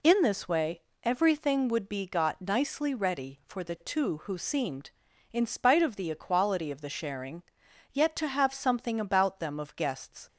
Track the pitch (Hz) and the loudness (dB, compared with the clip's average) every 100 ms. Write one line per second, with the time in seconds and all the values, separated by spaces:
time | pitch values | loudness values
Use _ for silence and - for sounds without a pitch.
0 | 311 403 269 196 - 165 156 175 _ _ | 6 6 4 0 0 0 0 -4 _ _
1 | 233 254 320 302 294 277 254 226 190 208 | -2 4 4 4 0 0 2 0 -2 -6
2 | 185 175 160 - 185 214 285 - 294 254 | -2 0 0 -2 -2 0 0 -2 -4 0
3 | 190 170 131 139 _ 190 175 170 - 311 | -2 -2 -8 -12 _ -8 -6 -8 -4 -2
4 | 254 156 - 185 - 285 220 135 - _ | 0 -2 -4 -6 -2 -2 -2 -6 -12 _
5 | _ _ _ 233 240 - 240 320 320 202 | _ _ _ -2 -2 2 4 4 2 0
6 | 170 151 - 180 208 185 156 139 147 - | -6 -6 0 2 2 0 -4 -6 -8 -6
7 | 151 135 131 165 _ _ _ - _ 269 | -6 -6 -8 -12 _ _ _ -20 _ 0
8 | 320 - 302 262 269 - 262 247 - 226 | 0 0 -4 0 0 0 -2 0 -2 -4
9 | 202 190 190 - 156 147 147 - 147 131 | 0 2 2 0 -6 -4 -8 -2 -2 -2
10 | - - - | -12 -18 -20